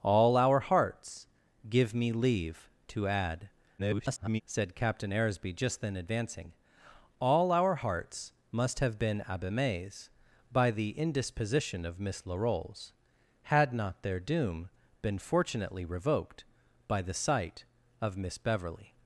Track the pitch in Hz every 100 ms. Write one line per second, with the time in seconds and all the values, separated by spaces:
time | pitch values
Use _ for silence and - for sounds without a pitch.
0 | 101 104 117 123 131 135 - 185 104 -
1 | - - - _ _ _ 110 120 117 117
2 | 117 113 127 110 80 80 - _ - 110
3 | 98 101 90 80 101 _ _ - 101 104
4 | - - - 110 - - 95 - 117 107
5 | 101 101 113 92 95 87 127 - 107 95
6 | 87 113 113 - 87 _ _ _ - -
7 | - _ 127 156 180 170 185 156 120 85
8 | - - - _ _ 113 123 - 131 107
9 | 110 104 - 92 92 110 135 90 95 -
10 | - _ - _ _ 127 123 107 107 139
11 | 160 135 - - 107 143 - 95 85 87
12 | 101 92 98 90 117 92 - - - _
13 | _ _ _ _ - 151 143 120 101 87
14 | 101 92 92 165 117 82 90 _ _ _
15 | 107 98 - 170 175 117 95 95 85 87
16 | 113 131 85 - - _ _ _ - 104
17 | 90 92 - 135 85 - - _ _ _
18 | 110 95 92 - 120 110 87 80 101 _